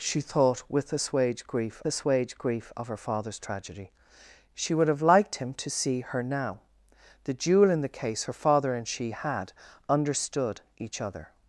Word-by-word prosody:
She 155 - 0
thought 135 -4 +2
with 145 0 -1
assuaged 130 -5 0
grief 115 -4 -4
assuaged 140 -5 0
grief 115 -4 -4
of 120 0 -8
her 110 - -5
father's 110 0 -5
tragedy; 100 -2 -10 0.6
she 165 - -1
would 160 0 +4
have 155 0 +2
liked 185 +5 +7
him 130 0 -7
to 145 - -6
see 130 -2 0
her 125 0 -4
now, 135 +1 -4 0.6
the 140 - -2
jewel 185 +9 +6
in 170 -3 +2
the 135 - -2
case 110 -5 -4
her 125 - -6
father 140 -1 +3
and 115 -2 -6
she 120 -3 -3
had 105 - -5 0.4
understood 145 0 0 0.2
each - - -8
other. - - -8
130 Hz, 170 wpm, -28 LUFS, 120-145 Hz, 0.6 s, liked